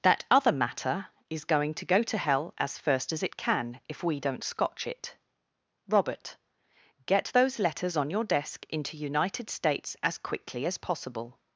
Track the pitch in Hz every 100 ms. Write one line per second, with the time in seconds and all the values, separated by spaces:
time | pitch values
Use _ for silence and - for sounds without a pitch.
0 | 185 - - 262 247 143 123 - 127 170
1 | 196 _ _ 156 - 151 151 156 156 185
2 | - 147 147 139 170 - 143 - - 131
3 | - 156 190 - - 170 120 123 - 143
4 | 175 147 139 131 - - - - 117 -
5 | - - _ _ _ _ _ _ - 208
6 | 156 - - - _ _ _ _ _ _
7 | - 202 - 247 262 247 185 - 180 160
8 | 143 196 220 151 143 - - 156 143 151
9 | 147 147 185 - 220 - 156 143 - -
10 | 165 - - - - 123 147 180 - 165
11 | - 120 117 - _